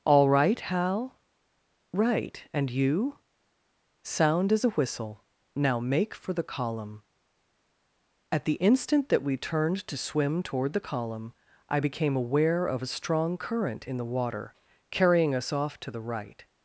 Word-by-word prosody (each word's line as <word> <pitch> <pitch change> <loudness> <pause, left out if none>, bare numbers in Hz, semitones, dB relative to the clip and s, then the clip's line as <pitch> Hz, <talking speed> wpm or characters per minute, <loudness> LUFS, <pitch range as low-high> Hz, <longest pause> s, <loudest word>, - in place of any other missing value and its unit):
"All 140 -2 +8
right, 145 - +5
Hal?" 185 +8 -2 0.8
"Right. 220 +4 0
And 140 -3 0
you?" 145 - 0 0.8
"Sound 170 +5 +2
as 220 +3 +4
a 245 - +5
whistle. 115 - -3 0.4
Now 135 -4 +2
make 140 - 0
for 185 - -6
the 170 -1 -2
column." 110 -4 -6 1.3
At 155 - 0
the 155 - +2
instant 260 - +3
that - - +3
we 140 -1 -1
turned 160 +7 -1
to 140 - -5
swim 150 +5 0
toward 135 -3 -3
the 205 - +1
column 115 - -6 0.3
I 145 - +1
became 145 0 0
aware 155 +8 +2
of 130 -5 -2
a - - -4
strong 165 +6 -1
current 185 - -4
in 130 0 -5
the 120 - -4
water 120 -3 -4 0.4
carrying 170 -6 +4
us 125 +3 -3
off 145 0 -2
to - - -8
the 115 - -7
right. 110 -3 -8
145 Hz, 150 wpm, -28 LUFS, 125-180 Hz, 1.3 s, All